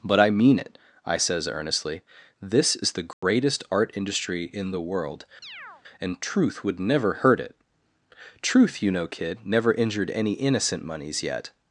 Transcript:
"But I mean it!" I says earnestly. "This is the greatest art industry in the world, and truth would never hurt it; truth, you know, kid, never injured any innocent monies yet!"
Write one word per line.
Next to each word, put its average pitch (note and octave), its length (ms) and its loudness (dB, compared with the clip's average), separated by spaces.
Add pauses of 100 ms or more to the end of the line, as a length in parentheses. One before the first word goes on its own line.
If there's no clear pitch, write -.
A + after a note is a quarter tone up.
"But G2+ 160 4
I G#2 120 8
mean A2 260 6
it!" - 240 -6 (260)
I E2+ 120 -2
says E2 320 -2
earnestly. D#2 540 -6 (360)
"This A2 360 2
is - 160 -2
the - 100 -8
greatest A2 720 -2
art G#2 240 2
industry F#2+ 580 -4
in G2 160 -6
the F#2 120 -4
world, E2 440 -6 (760)
and - 200 -6
truth - 440 -2
would F#2+ 160 -4
never G#2+ 420 0
hurt C3 180 6
it; - 160 -10 (880)
truth, - 400 4
you G#2 80 2
know, F2+ 160 0
kid, E2+ 400 -8
never A2+ 260 2
injured G#2+ 380 0
any G#2+ 220 0
innocent B2+ 520 -2
monies D2+ 380 -8
yet!" C2+ 300 -6 (180)